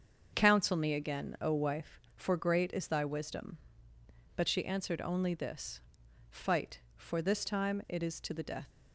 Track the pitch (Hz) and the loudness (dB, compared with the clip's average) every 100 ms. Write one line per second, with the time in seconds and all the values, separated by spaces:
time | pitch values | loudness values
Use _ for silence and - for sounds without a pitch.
0 | - - - - 208 208 - 170 151 147 | -20 -20 -10 4 8 8 4 2 2 0
1 | 147 143 143 - 151 151 147 147 - - | -2 -4 -4 -2 0 2 0 -2 -6 -18
2 | - - - 175 170 170 180 - - 151 | -20 -8 -2 0 4 2 2 -4 -2 0
3 | 147 147 156 - - 160 - - - - | 0 -2 -4 -8 -8 -14 -18 -20 -20 -20
4 | - - - - 175 202 - 190 - 170 | -20 -20 -10 -2 0 0 0 -4 -2 -4
5 | - 180 185 170 127 143 - - - - | 0 0 0 0 -4 -6 -10 -12 -18 -20
6 | - - - - - 170 - - - - | -20 -20 -20 -6 2 2 0 -12 -20 -20
7 | - 165 165 208 - 202 196 202 - 175 | -4 0 2 0 0 -2 0 -2 -2 -2
8 | 165 - - 156 156 131 139 - - | -2 -4 -6 -6 -4 -6 -8 -18 -20